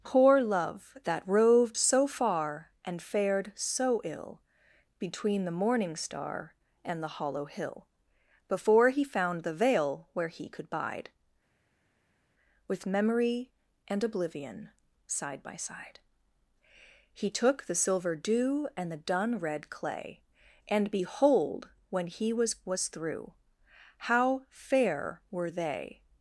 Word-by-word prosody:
Poor 270 +1 +8
Love 200 +1 -2
that 170 -1 -3
roved 230 +3 +6
so 260 +3 +6
far 165 - -2
And 175 -3 -7
fared 200 +1 0
so 255 -1 +1
ill, - - -10 0.6
Between 200 +1 -2
the 175 - -4
morning 195 -2 0
star - - -7 0.3
And 170 -2 -5
the 155 - -7
Hollow 145 -1 -4
Hill, 145 - -9 0.6
Before 215 +6 +6
he 285 +2 0
found 180 - -1
the 170 - -3
vale 170 - +1
Where 170 -2 -2
he 170 - -12
could - - -14
bide, - - -5 1.6
With 190 0 -5
memory 235 +5 +1 0.4
and 200 +3 -2
oblivion 185 - -5 0.4
Side - - -4
by - - -12
side. - - -9 1.1
He 205 - -3
took 255 +6 +2
the 175 - -5
silver 180 -1 +2
dew 250 - 0
And 180 -2 -6
the 160 - -8
dun 190 +9 -1
red 150 -2 -5
clay, - - -8 0.5
And 210 -1 +1
behold 205 +9 +2 0.2
when 185 -2 -2
he 220 +6 -3
was 230 0 +1
was 185 -2 -1
through 160 -1 -8 0.7
How 255 +2 +3
fair 235 - 0
were 175 -2 -4
they! 165 -2 -6
195 Hz, 125 wpm, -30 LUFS, 170-235 Hz, 1.6 s, Poor